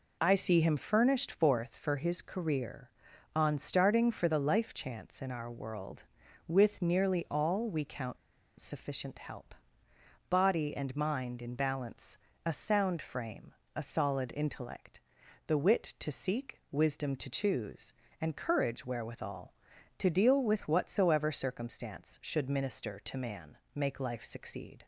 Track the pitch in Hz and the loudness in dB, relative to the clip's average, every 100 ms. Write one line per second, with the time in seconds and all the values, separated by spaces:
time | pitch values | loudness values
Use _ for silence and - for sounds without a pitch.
0 | _ _ 170 196 - 170 160 151 - 214 | _ _ 4 4 6 6 6 2 2 4
1 | 247 269 - - 156 120 120 - - 143 | 4 2 0 2 4 4 -2 -6 -4 0
2 | 160 175 - 185 160 139 117 - - _ | 0 -2 -4 -4 -2 -2 -2 -10 -18 _
3 | - - _ 160 156 147 - 185 190 226 | -20 -20 _ 0 2 2 2 4 4 4
4 | 233 220 170 151 139 190 226 - 139 113 | 2 2 2 2 2 2 0 -8 -8 -10
5 | - - 131 123 117 117 113 110 95 135 | -10 -8 -6 -6 -8 -8 -8 -6 -8 -12
6 | - _ - - - 170 208 - 170 175 | -18 _ -20 -20 0 4 4 4 2 2
7 | 190 180 - 151 156 196 233 160 147 - | 2 0 -2 -2 0 0 -2 -4 -4 -6
8 | 127 - _ _ _ - - 143 - 139 | -6 -8 _ _ _ -6 -4 -4 -6 -6
9 | 139 - - 110 - - _ _ _ _ | -6 -10 -12 -14 -14 -20 _ _ _ _
10 | - - _ 180 190 170 147 - 139 127 | -20 -20 _ 4 4 2 0 -2 -4 -2
11 | 151 139 127 120 120 123 135 135 120 - | 0 0 -4 -6 -8 -2 -2 -2 -6 -6
12 | - - _ _ - 151 - 208 196 170 | -8 -8 _ _ -2 2 4 4 2 -2
13 | - 131 113 90 - _ _ - - - | -4 -6 -6 -10 -16 _ _ -2 0 2
14 | 143 135 123 - 151 - 123 - - - | 2 0 -2 -2 -2 -2 -8 -10 -14 -20
15 | _ _ - - - 151 160 233 - - | _ _ -20 -20 -2 2 4 2 0 -6
16 | - - - 226 - - _ 147 156 - | -4 0 0 -2 -6 -20 _ 2 2 2
17 | 143 135 131 - 208 147 104 65 - _ | -4 -4 -4 0 0 0 -2 -6 -8 _
18 | _ _ 160 - - 339 127 120 123 123 | _ _ -6 -4 0 2 0 -2 -6 -4
19 | 113 117 101 95 - _ _ - - _ | -4 -6 -6 -6 -12 _ _ -20 -20 _
20 | 185 160 226 277 240 214 - 160 - - | 0 4 4 4 2 -2 2 0 2 2
21 | 180 151 151 147 131 - 120 - 113 95 | 4 4 2 0 0 -4 -6 -6 -6 -8
22 | - - - 156 131 139 135 - 113 98 | -8 -8 -2 -2 0 -2 -2 -4 -4 -6
23 | - 131 123 98 76 - _ 143 143 - | -6 -4 -6 -8 -14 -20 _ -4 -4 -2
24 | 127 120 - - - - 95 - | -6 -4 -6 -4 -4 -4 -6 -14